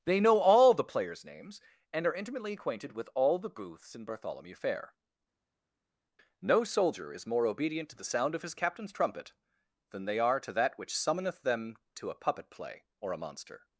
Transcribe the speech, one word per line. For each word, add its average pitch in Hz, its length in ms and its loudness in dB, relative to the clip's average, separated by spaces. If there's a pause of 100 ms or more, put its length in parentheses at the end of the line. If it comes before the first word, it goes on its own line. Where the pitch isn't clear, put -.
They 185 140 2
know 220 200 8
all 220 340 10
the - 100 2
Players 87 400 -4
Names, 78 380 -16 (320)
and 165 140 0
are 156 80 0
Intimately 208 380 -8
acquainted 127 400 -6
with 110 200 -8
all 139 240 4
the 185 120 -8
Booths 90 460 -14
in 113 100 -12
Bartholomew 87 500 -10
Fair. - 400 -6 (1500)
No 170 240 4
Soldier 110 480 0
is 90 160 -14
more 117 200 2
Obedient 156 440 -4
to - 60 -20
the - 80 -16
sound 135 300 -2
of 165 80 -8
his 170 120 -12
Captain's 196 380 -4
Trumpet, - 400 -4 (580)
than 98 140 -10
they 104 140 -2
are 120 220 2
to 107 120 -12
that 117 260 0
which - 180 -8
summoneth 180 460 -2
them 113 340 -2 (180)
to 98 160 -8
a - 40 -8
Puppet - 340 -4
Play - 360 -14 (160)
or 95 120 -4
a 82 40 -4
Monster. 73 500 -12 (120)